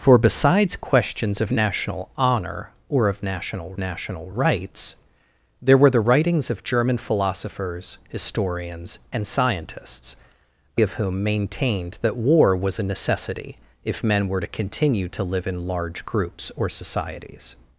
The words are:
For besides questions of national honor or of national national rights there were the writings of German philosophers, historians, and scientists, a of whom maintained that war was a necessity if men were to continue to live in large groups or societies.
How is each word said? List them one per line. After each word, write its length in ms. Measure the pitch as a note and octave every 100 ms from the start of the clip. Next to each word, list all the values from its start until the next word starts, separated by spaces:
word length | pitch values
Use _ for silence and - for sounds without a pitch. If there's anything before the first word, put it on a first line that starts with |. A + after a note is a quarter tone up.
For 160 | - B2
besides 600 | A2+ - - F#3 G3 -
questions 640 | - C3 - - G#2+ G2+
of 100 | G#2
national 580 | A2+ G#2+ - - F2+ F#2 -
honor 540 | B2+ A#2+ F2 F2 - _ _
or 180 | C#3 G#2+
of 140 | G2
national 540 | G2 F#2 - G2 E2+ F#2+
national 560 | F#2+ E2+ - E2+ F2
rights 640 | G2 D#3 G2 F#2 - - - _ _ _ _ _ _
there 160 | B2 C3+
were 140 | C#3
the 80 | A#2+
writings 500 | G#2+ C3 E3 E3+ -
of 140 | A2
German 340 | - B2 A#2+ B2
philosophers, 1000 | - G#2 G2 F#2 G#2 - F#2 F2 F#2+ - -
historians, 880 | - - A#2+ F#2+ F2 F2 E2+ E2+ - _
and 160 | A#2 G#2
scientists, 880 | - B2+ F#2 D#2+ - - - - - - _ _ _ _ -
a 40 |
of 140 | G#2+
whom 280 | - G2 F#2
maintained 760 | G#2 G#2+ G2+ - C3 G2 F2 -
that 160 | A2 A#2+
war 400 | A2+ D#3+ A2 F#2
was 220 | G2 F#2+
a 120 | G2
necessity 680 | G2 - G#2 - F#2+ - - _ _
if 180 | - -
men 240 | A2+ G#2 G2
were 140 | F#2+
to 160 | F2 -
continue 500 | G2 - D3+ A2 F2+
to 120 | -
live 240 | F2+ F#2 F#2+
in 200 | F2+ F2
large 400 | F2+ E2+ E2+ -
groups 440 | A2 E2+ - - -
or 140 | G2
societies. 840 | - - - E2 E2 - - - - -